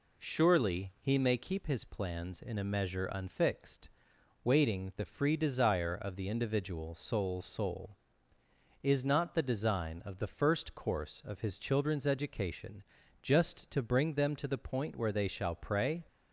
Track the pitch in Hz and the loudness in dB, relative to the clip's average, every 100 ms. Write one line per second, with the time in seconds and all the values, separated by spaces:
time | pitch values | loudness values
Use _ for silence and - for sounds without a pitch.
0 | _ _ - - 165 175 110 90 95 _ | _ _ -6 4 6 8 6 0 -4 _
1 | - 135 131 127 - 190 - 127 - - | 2 4 4 2 0 -4 -2 -4 -4 -4
2 | 92 85 87 92 113 107 98 101 95 92 | -2 -2 -4 -6 -4 -2 0 0 0 -2
3 | 92 98 95 - 160 - - - - _ | -2 -4 -6 0 0 0 -12 -14 -16 _
4 | _ _ _ _ 120 147 131 95 95 - | _ _ _ _ 2 4 4 0 -4 -6
5 | 101 - 143 156 151 127 117 92 85 87 | -8 -2 0 2 0 2 4 4 0 -2
6 | 98 92 95 113 113 107 95 85 80 82 | -6 -4 -4 -2 0 -2 -2 -6 -6 -10
7 | - 110 95 92 - - 98 87 87 - | -4 0 0 -2 -6 -4 -2 -4 -10 -16
8 | _ _ _ _ _ _ _ _ 139 139 | _ _ _ _ _ _ _ _ 0 2
9 | 131 147 170 - 131 107 110 98 80 82 | 4 2 2 -2 0 0 2 2 -2 -6
10 | 101 92 104 - 147 165 - - - 82 | -10 -6 -8 0 2 2 -4 -6 -4 -2
11 | 76 - - 101 110 - - 139 143 151 | -4 -10 -10 -4 -4 -4 0 0 0 0
12 | 139 135 143 - 92 - - 98 - _ | 0 -2 -4 -2 -4 -4 -12 -14 -18 _
13 | _ _ - 143 170 - - 143 113 123 | _ _ 4 4 4 -4 -4 -4 2 2
14 | 156 143 143 147 135 135 - 131 156 - | 2 0 0 0 -4 -4 -4 -4 -4 -2
15 | 113 104 101 - 92 82 - 101 123 170 | 0 2 0 0 -2 -2 -2 0 2 -2
16 | - _ _ | -8 _ _